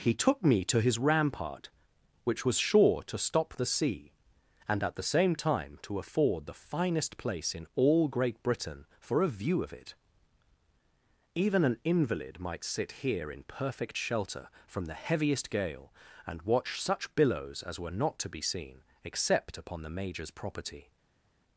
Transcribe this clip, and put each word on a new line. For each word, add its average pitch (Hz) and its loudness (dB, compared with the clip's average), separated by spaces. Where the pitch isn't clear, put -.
He 117 4
took - 4
me 117 6
to 117 2
his 120 2
rampart, 135 0
which 117 0
was 127 2
sure 131 6
to - -6
stop - -2
the 123 -2
sea, 90 -2
and 104 0
at 95 -2
the - -6
same 175 4
time 80 -2
to 101 -4
afford 90 0
the 78 -14
finest 165 -2
place 92 -4
in 85 -8
all 151 4
Great 123 -2
Britain 78 -4
for 147 2
a 185 2
view 117 0
of 71 -8
it. - -16
Even 190 4
an 120 4
invalid 113 2
might 87 -4
sit - -4
here 87 -2
in 69 -12
perfect - -6
shelter - -4
from 92 -4
the 80 -8
heaviest 151 0
gale, 76 -4
and 85 -8
watch 113 0
such - -4
billows 78 2
as - -8
were 85 -6
not 104 -2
to - -6
be 85 -10
seen 67 -8
except - 0
upon 85 -8
the 78 -6
Major's 90 -6
property. - -10